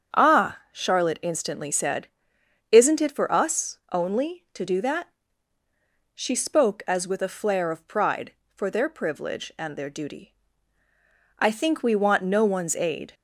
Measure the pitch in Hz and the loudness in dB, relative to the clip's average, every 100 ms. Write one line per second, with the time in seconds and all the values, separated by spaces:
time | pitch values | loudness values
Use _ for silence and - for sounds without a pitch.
0 | _ - 277 294 180 - _ - - 185 | _ 2 6 4 2 -8 _ -8 0 2
1 | 170 - 175 160 - 151 147 147 147 - | 2 -2 -6 -6 -8 -8 -6 -2 -2 -4
2 | - _ _ _ _ _ _ 220 254 311 | -8 _ _ _ _ _ _ 8 8 2
3 | 302 - 185 175 311 - - - _ 180 | -2 -2 0 2 2 -2 -6 -12 _ -4
4 | 180 208 302 359 _ - 185 185 247 320 | -2 -2 -4 -8 _ -10 -2 -2 -2 -4
5 | - _ _ _ _ _ _ _ _ _ | -8 _ _ _ _ _ _ _ _ _
6 | _ - - 247 - 311 233 196 - 180 | _ -12 -6 -4 0 2 2 0 -4 -4
7 | 180 185 190 - 208 190 170 160 _ 214 | -2 -6 -6 -4 -2 -2 -2 -6 _ -2
8 | 180 - - _ _ - 196 - 311 - | 0 -2 -8 _ _ -6 -4 -2 -4 -4
9 | 175 139 - - - - 160 147 143 147 | -6 -4 -8 -8 -12 -12 -10 -8 -10 -8
10 | 151 - - _ _ _ _ _ _ _ | -10 -10 -20 _ _ _ _ _ _ _
11 | _ _ _ _ - 220 320 311 240 208 | _ _ _ _ 0 2 -2 0 0 2
12 | 202 202 185 208 214 185 170 - 175 139 | 2 2 2 2 2 0 -4 -2 -2 -4
13 | - _ | -12 _